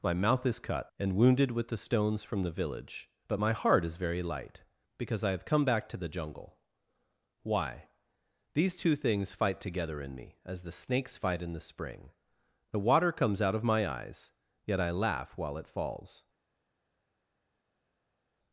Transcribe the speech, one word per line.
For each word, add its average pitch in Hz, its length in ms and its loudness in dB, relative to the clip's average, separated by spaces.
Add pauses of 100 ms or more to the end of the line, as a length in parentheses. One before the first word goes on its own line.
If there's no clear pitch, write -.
My 90 100 2
mouth 107 340 2
is 117 120 0
cut - 380 -4
and 98 180 0
wounded 127 360 6
with 117 160 -2
the 113 100 -4
stones 107 460 2
from 101 180 -2
the 87 100 0
village, 73 600 -6 (160)
but 104 120 -2
my 104 140 2
heart 117 320 4
is 82 140 -4
very 87 260 -2
light, 71 380 -6 (360)
because 110 280 -4
I 98 60 2
have 90 120 -2
come 147 220 2
back 117 240 0
to - 80 -8
the 87 100 -4
jungle. 78 500 -8 (840)
Why? 80 460 -2 (680)
These 175 220 2
two 156 200 2
things 101 380 0
fight 98 260 0
together 82 420 -4
in 67 140 -6
me 60 300 -14
as 90 180 -8
the 85 80 -8
snakes - 460 -4
fight 90 240 -2
in 85 100 -4
the 80 80 -6
spring. 58 520 -10 (600)
The 107 80 0
water 156 320 4
comes 107 300 0
out 98 140 2
of 110 80 -2
my 110 220 4
eyes; 58 460 -8 (340)
yet 95 140 0
I 87 120 2
laugh 87 460 -2
while 76 200 -4
it 80 100 -10
falls. 65 560 -8 (2250)